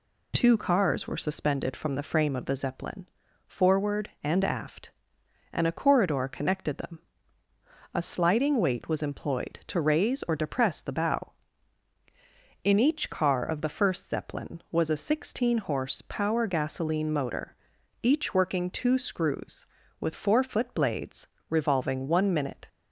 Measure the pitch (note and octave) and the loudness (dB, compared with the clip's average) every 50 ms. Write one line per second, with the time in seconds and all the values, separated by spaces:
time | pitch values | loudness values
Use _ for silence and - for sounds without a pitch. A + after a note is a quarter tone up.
0 | _ _ _ _ _ _ - - - A#3+ A#3 G#3+ - - F3+ F#3+ G3+ D#3+ - - | _ _ _ _ _ _ -2 4 4 4 4 4 2 0 2 2 4 2 0 0
1 | - - D3+ D#3 - D3+ - - - D3+ C#3+ C#3 - C#3 - - - D3 C#3 C#3 | -2 -6 -6 -4 -4 -4 -4 -2 -2 0 0 0 -2 -4 -4 -4 -4 -4 -2 -2
2 | C#3+ - - D#3+ D3+ D3 C3+ B2+ C#3 - C3+ C#3 - C3 - - - - - - | -4 0 0 2 2 2 0 -2 -2 -2 -2 -2 -2 -6 -4 -6 -8 -8 -8 -10
3 | F3 _ _ _ _ _ _ _ _ _ - - F#3 F3+ F#3+ G3 G3 G#3 G#3 G#3 | -14 _ _ _ _ _ _ _ _ _ -2 2 4 4 4 2 0 -2 -2 -4
4 | G#3 - _ _ - D3 E3+ F#3+ - - C3 A#2 - C3 - - - - _ _ | -6 -8 _ _ -2 0 2 2 2 0 -2 -4 -6 -10 -16 -18 -20 -20 _ _
5 | _ _ _ _ _ _ _ _ _ _ - - E3 E3 - - - C#4 C#4+ B3+ | _ _ _ _ _ _ _ _ _ _ -4 -2 0 0 -2 2 4 4 6 6
6 | G3+ E3+ D3 C3+ B2+ C#3 - - D3+ E3+ F#3+ - _ D#3+ C#3 - - - E3 - | 4 2 0 -2 -2 -4 -4 -4 -2 -2 -2 0 _ -4 -4 -4 -8 -10 -12 -16
7 | _ _ _ _ _ _ _ _ _ _ _ _ _ _ - - - - - - | _ _ _ _ _ _ _ _ _ _ _ _ _ _ -20 -20 -20 -6 -4 -4
8 | E3+ - - - E3+ E3+ G3 A#3+ C4+ D4 D4 B3+ F#3 C#3 B2 A#2 - - D#3+ D3 | -4 -2 -2 2 2 4 4 4 2 2 2 2 2 2 0 -2 -2 -2 -2 -2
9 | D#3 C#3+ C#3+ - - D3+ C3+ A#2+ - - - - - - - F3+ C#3+ D3+ D3 D#3+ | -2 -4 -6 -4 -2 -2 -2 -2 -2 -6 -10 -14 -16 -4 -4 0 2 2 2 4
10 | G3 A#3 C4 C4+ - - D#3+ C#3 D#3 - - - A#3+ F#3+ D3 - - - C3+ D#3 | 2 0 0 -2 -2 -2 -2 -2 -2 -4 0 0 0 2 0 -2 -8 -6 -4 -2
11 | E3 D#3+ - - - - _ _ _ _ _ _ _ _ _ _ _ _ _ _ | 0 0 -2 -2 -4 -10 _ _ _ _ _ _ _ _ _ _ _ _ _ _
12 | _ _ _ _ _ _ _ _ _ _ _ _ _ G3 G3+ G3+ B3 D4+ D#4+ - | _ _ _ _ _ _ _ _ _ _ _ _ _ 4 4 6 6 4 2 0
13 | - - - - D#3 C#3+ C3+ B2 - - D#3+ D3+ D3 D3+ - - G#3 F#3+ F#3 - | -8 -8 -2 0 2 2 2 2 0 -2 -2 -2 -2 -6 0 2 0 0 0 -2
14 | - - - - - - - - - - E3+ E3+ - _ - E3 E3 - D#3 D3+ | -6 -6 -6 -6 -6 -6 -8 -8 -8 -8 -12 -14 -12 _ 0 0 2 2 0 -2
15 | - - D4+ D4+ - - - - B3 A#3+ A#3+ A3+ - - D3 C3+ C3 C3+ - - | 0 -2 -2 -2 -2 -10 -4 -2 0 2 2 0 0 -2 -2 -2 0 -2 -4 -4
16 | - _ - - G3+ G#3 A3 A#3 A#3 G3 F3+ D#3+ D3+ D3+ - - E3 D#3 D#3 D#3 | -4 _ -6 -4 -2 0 0 -2 -2 0 0 -2 -2 -2 -4 -4 -2 0 0 0
17 | D#3 D#3 D3+ D3+ C3+ A#2+ - - - - _ _ _ _ _ _ _ _ _ _ | 0 0 0 0 0 -2 -4 -6 -6 -8 _ _ _ _ _ _ _ _ _ _
18 | - A#3+ C#4 D4+ - - - F#3 F#3 F3+ - F3+ F3+ F3+ - - - B3 B3+ B3+ | 2 2 2 2 0 0 2 2 2 2 0 -4 -4 -4 -6 -2 0 2 2 2
19 | - - - - E3 D3+ - - - - - - - _ _ _ _ _ _ _ | 0 -4 -4 -2 -2 -2 -2 -4 -8 -12 -14 -16 -16 _ _ _ _ _ _ _
20 | - - - - - G#3 G#3 B3 C4 - - G#3 C4 - _ E3 D3 B2 A2 E2+ | -6 -6 -6 -2 0 2 2 2 2 0 -2 -4 -4 -2 _ 0 0 0 0 -4
21 | - - - - - _ _ _ _ _ E3 D#3+ D3 D3 C#3 C3 - C#3 C3 C3 | -8 -8 -12 -14 -16 _ _ _ _ _ 0 2 2 4 2 2 2 0 -2 -2
22 | C3+ C#3 E3 F3+ G3+ G3+ F3+ D#3 C#3 C#3 - - - - _ _ _ _ | 0 2 2 4 4 4 2 0 0 -2 -6 -10 -20 -20 _ _ _ _